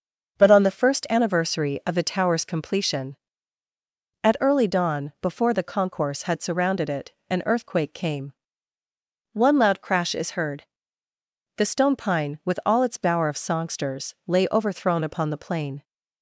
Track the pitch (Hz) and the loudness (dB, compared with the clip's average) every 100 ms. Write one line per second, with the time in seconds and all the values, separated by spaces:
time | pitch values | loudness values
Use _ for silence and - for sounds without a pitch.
0 | _ _ _ _ 196 202 196 - 247 269 | _ _ _ _ 8 8 6 2 0 0
1 | - 226 226 175 165 - 147 139 - 175 | -2 0 2 0 -2 -2 -2 -2 -2 -2
2 | 170 - 180 165 - 160 - 196 - 143 | -2 0 0 0 -2 -6 -2 -2 -2 -4
3 | 131 139 _ _ _ _ _ _ _ _ | -8 -12 _ _ _ _ _ _ _ _
4 | _ _ 214 220 269 285 214 185 175 143 | _ _ 0 2 2 4 2 2 0 -2
5 | 147 _ 180 - 233 202 170 202 185 - | -6 _ -6 0 0 0 -2 -4 -4 -2
6 | 147 143 - 165 - 170 180 190 147 139 | -4 -4 -4 -4 -2 -2 0 0 -2 -4
7 | - _ _ 185 - 233 - 180 151 - | -8 _ _ -4 0 -2 -2 -2 -2 -4
8 | 165 143 139 _ _ _ _ _ _ _ | -4 -4 -8 _ _ _ _ _ _ _
9 | _ _ _ 208 262 294 214 190 - 185 | _ _ _ 2 4 6 4 2 0 -2
10 | 175 - 165 - 156 139 _ _ _ _ | 0 -4 -4 -4 -4 -6 _ _ _ _
11 | _ _ _ _ _ - 208 - 277 269 | _ _ _ _ _ -2 -2 2 2 2
12 | - 170 147 147 - 180 - 226 254 - | 0 0 -2 -4 -4 -2 0 2 0 0
13 | 175 170 156 147 - 165 165 - 143 135 | 0 0 0 -2 -4 -2 -4 -4 -6 -6
14 | - - - 180 190 226 214 185 185 170 | -10 -12 0 0 2 0 0 -2 -2 0
15 | 156 - 151 147 - 170 143 139 _ _ | -2 -4 -4 -4 -6 -6 -4 -8 _ _
16 | _ _ | _ _